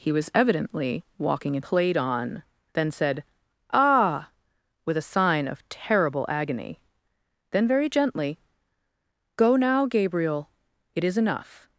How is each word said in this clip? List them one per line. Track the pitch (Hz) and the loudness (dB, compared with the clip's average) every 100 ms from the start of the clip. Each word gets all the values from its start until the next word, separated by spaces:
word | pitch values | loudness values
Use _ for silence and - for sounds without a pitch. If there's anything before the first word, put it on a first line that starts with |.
He | 156 | 0
was | 151 156 | -2 0
evidently | - 247 165 - 156 131 151 - - | 2 2 0 -4 -4 -4 -4 -10 -6
walking | 151 143 147 | -2 -2 -2
in | 139 | -4
played | - 180 180 165 | 0 0 2 0
on: | 131 123 120 - _ _ _ | -2 -4 -4 -10 _ _ _
then | - 156 | -4 -4
said, | - 147 139 - _ _ _ _ | -2 -4 -4 -10 _ _ _ _
"Ah!" | 262 277 269 196 143 - _ _ _ _ _ | 2 4 4 4 0 -8 _ _ _ _ _
with | - 156 | -4 -4
a | - | -2
sign | 196 185 156 139 | 2 2 2 -2
of | - _ | -8 _
terrible | - - 208 156 139 - | -16 0 2 2 -2 -4
agony. | 151 151 123 53 - _ _ _ _ _ _ _ | -4 -4 -6 -8 -14 _ _ _ _ _ _ _
Then | 190 233 | 0 2
very | 262 294 | 2 0
gently, | 285 285 - 143 160 _ _ _ _ _ _ _ _ _ - | 0 0 -2 -6 -8 _ _ _ _ _ _ _ _ _ 2
"Go | 226 262 | 4 4
now, | 254 262 269 | 2 2 2
Gabriel; | 226 196 170 165 147 147 _ _ _ _ | 0 0 0 -2 -4 -8 _ _ _ _
it | - 175 | -4 -2
is | 190 | 0
enough." | 220 143 - - _ | 0 -2 -8 -20 _